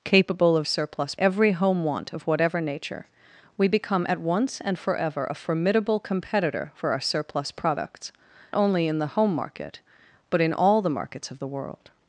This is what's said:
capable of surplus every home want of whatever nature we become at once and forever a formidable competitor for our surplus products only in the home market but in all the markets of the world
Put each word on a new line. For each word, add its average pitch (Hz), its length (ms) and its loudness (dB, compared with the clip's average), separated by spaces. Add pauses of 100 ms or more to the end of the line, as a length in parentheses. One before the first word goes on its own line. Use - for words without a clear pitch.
capable 175 540 4
of 151 100 0
surplus 147 540 -4
every 196 340 4
home 180 320 2
want 139 280 -4
of - 140 -8
whatever 165 340 2
nature 156 440 -6 (520)
we 196 120 4
become 190 400 0
at 175 100 0
once 175 440 0
and 196 160 -2
forever 156 500 -2
a 156 60 -4
formidable 202 640 0
competitor 175 760 -2
for 151 160 -2
our 127 100 0
surplus 151 500 -4
products - 600 -4 (460)
only 190 320 2
in 156 100 0
the 151 160 -4
home 214 200 2
market - 460 -8 (500)
but 165 120 2
in 165 100 2
all 208 300 4
the 180 80 0
markets 135 400 -6
of 131 80 -12
the 135 100 -8
world 139 420 -10 (180)